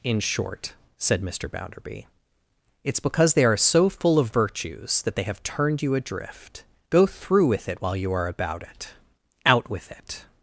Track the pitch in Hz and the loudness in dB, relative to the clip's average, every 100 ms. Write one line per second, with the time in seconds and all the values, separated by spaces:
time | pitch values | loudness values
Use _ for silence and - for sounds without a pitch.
0 | 127 110 - - 95 95 - - _ _ | 0 -2 -2 -4 -6 -8 -12 -16 _ _
1 | - 98 92 - - 90 90 - - - | -2 0 -2 -8 -8 -8 -10 -14 -14 -14
2 | - _ _ _ _ _ _ _ 139 - | -16 _ _ _ _ _ _ _ -6 -4
3 | 139 - 165 151 120 107 - 165 190 - | -2 4 4 6 4 4 4 4 2 2
4 | 170 156 120 123 104 - - 76 - - | 2 4 2 0 0 -4 -10 -10 -4 -2
5 | - 104 98 98 - - 147 151 143 135 | -2 -4 -6 -6 -8 -2 -2 0 0 -2
6 | - - - - - - _ _ _ 165 | -4 -10 -10 -16 -20 -20 _ _ _ 4
7 | 190 - - 196 156 98 - 90 92 95 | 4 0 2 4 4 2 -2 -4 -4 -2
8 | 95 92 87 90 85 85 85 - - - | -2 -2 -2 -4 -6 -6 -10 -16 -18 -18
9 | _ _ _ _ - 123 - 101 - - | _ _ _ _ 2 2 2 -10 -10 -18
10 | - - - _ | -14 -14 -14 _